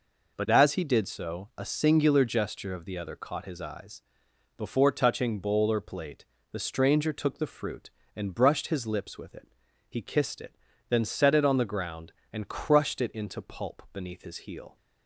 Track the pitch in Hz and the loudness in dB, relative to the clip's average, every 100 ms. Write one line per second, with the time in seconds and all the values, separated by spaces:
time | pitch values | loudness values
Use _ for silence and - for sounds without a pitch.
0 | _ _ _ - 101 117 147 - 156 120 | _ _ _ -6 4 6 6 4 2 0
1 | 95 - 85 87 104 - - - 151 156 | 0 -8 -6 -8 -10 -12 -10 0 4 6
2 | 151 143 123 117 104 - 98 90 98 90 | 6 4 2 0 -2 -6 -8 -8 -6 -8
3 | 82 80 - 87 92 87 80 - 104 - | -8 -10 -8 -8 -8 -10 -10 -10 -14 -20
4 | _ _ _ _ _ _ 107 131 139 - | _ _ _ _ _ _ -2 4 4 4
5 | 127 - 123 107 101 104 107 110 - 92 | 2 2 -2 -2 0 2 2 0 -4 -10
6 | 78 - - _ _ 113 - - 131 151 | -10 -12 -20 _ _ -8 -6 2 4 4
7 | 151 147 143 - 156 - 95 67 - _ | 0 -2 -4 -4 -8 -6 -8 -8 -16 _
8 | _ - 101 90 131 151 - 151 113 107 | _ -6 -6 4 4 4 -2 -4 -2 -4
9 | - - - - _ _ _ _ _ 120 | -4 -14 -14 -16 _ _ _ _ _ -10
10 | - 147 135 - 104 _ _ _ _ 120 | -2 0 0 -6 -14 _ _ _ _ 0
11 | 113 - 143 151 143 131 110 101 87 82 | 0 4 4 6 4 2 0 -2 -4 -8
12 | 82 _ _ 110 104 - - 147 151 - | -14 _ _ -8 -8 -8 4 4 4 -4
13 | 123 110 104 - - - 98 - - 98 | -4 -4 -8 -8 -12 -8 -8 -8 -14 -10
14 | 90 87 90 - - 82 - _ _ _ | -10 -10 -12 -12 -10 -12 -12 _ _ _